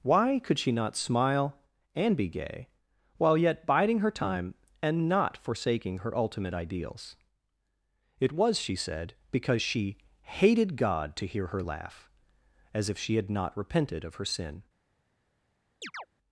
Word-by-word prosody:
Why 255 Hz, +7 st, +5 dB
could 170 Hz, -9 st, 0 dB
she 135 Hz, -, +2 dB
not 115 Hz, -2 st, -1 dB
smile 135 Hz, +3 st, +2 dB, 0.4 s
and 205 Hz, +2 st, +2 dB
be 95 Hz, -, 0 dB
gay, 80 Hz, -, -9 dB, 0.5 s
while 160 Hz, -1 st, +6 dB
yet 165 Hz, -1 st, +2 dB
biding 220 Hz, +3 st, +5 dB
her 215 Hz, +1 st, +2 dB
time 90 Hz, -, -3 dB, 0.3 s
and 160 Hz, +1 st, +1 dB
not 190 Hz, +3 st, +2 dB
forsaking 115 Hz, -5 st, -2 dB
her 115 Hz, +4 st, -6 dB
ultimate 105 Hz, -6 st, -2 dB
ideals? 85 Hz, 0 st, -7 dB, 1.0 s
It 130 Hz, 0 st, +2 dB
was, 210 Hz, +6 st, +3 dB
she 95 Hz, -, -2 dB
said, 85 Hz, -2 st, -5 dB, 0.2 s
because 125 Hz, -3 st, +1 dB
she 100 Hz, -3 st, -1 dB, 0.3 s
"hated 205 Hz, -, +4 dB
God 80 Hz, -, 0 dB
to 100 Hz, -, -4 dB
hear 95 Hz, 0 st, -4 dB
her 95 Hz, +2 st, -4 dB
laugh, 90 Hz, -1 st, -9 dB, 0.6 s
as 105 Hz, -1 st, -1 dB
if 105 Hz, -4 st, -3 dB
she 110 Hz, -, -1 dB
had 110 Hz, -1 st, 0 dB
not 95 Hz, -3 st, -3 dB
repented 140 Hz, -, -1 dB
of 85 Hz, -, -11 dB
her 100 Hz, -, -7 dB
sin." 85 Hz, -7 st, -4 dB
115 Hz, 145 wpm, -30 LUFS, -, 1.0 s, while